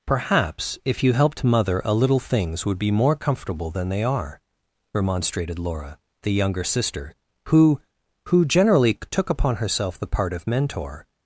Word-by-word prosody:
"Perhaps, - - 0
if 130 -1 -2
you 130 -1 +5
helped 145 +4 +1
mother 110 -7 +2
a 105 - +1
little 130 +4 +3
things 90 -10 -3
would 100 -3 -2
be 105 0 0
more 120 +9 +3
comfortable 95 - -4
than 90 +2 -5
they 100 +3 -2
are," 130 +2 -3 0.5
remonstrated 90 -3 -2
Laura, 80 -4 -7 0.2
the 105 - -1
younger 95 -2 0
sister, 85 - -2 0.3
who 160 -3 +6 0.5
who 175 -1 +4
generally 165 - +5 0.2
took 190 0 -1
upon 140 -7 0
herself 100 -6 -2
the - - -6
part 95 -3 -2
of 85 +3 -9
Mentor. 115 - -3
105 Hz, 160 wpm, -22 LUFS, 90-135 Hz, 0.5 s, who